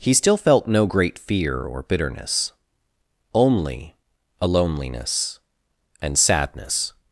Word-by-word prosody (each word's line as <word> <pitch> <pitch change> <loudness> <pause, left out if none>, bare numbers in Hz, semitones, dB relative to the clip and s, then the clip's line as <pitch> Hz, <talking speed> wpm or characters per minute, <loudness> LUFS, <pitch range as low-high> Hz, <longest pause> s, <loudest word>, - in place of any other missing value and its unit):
He 130 +1 +3
still 200 +10 +6
felt 165 - +3
no 105 -1 +3
great 90 -2 0
fear 80 - -3
or 65 0 -9
bitterness. - - -2 0.8
Only 110 - +1 0.4
a - - 0
loneliness, 75 -9 -2 0.6
and 70 -1 -6
sadness. 70 - +2
90 Hz, 110 wpm, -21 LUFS, 70-115 Hz, 0.8 s, still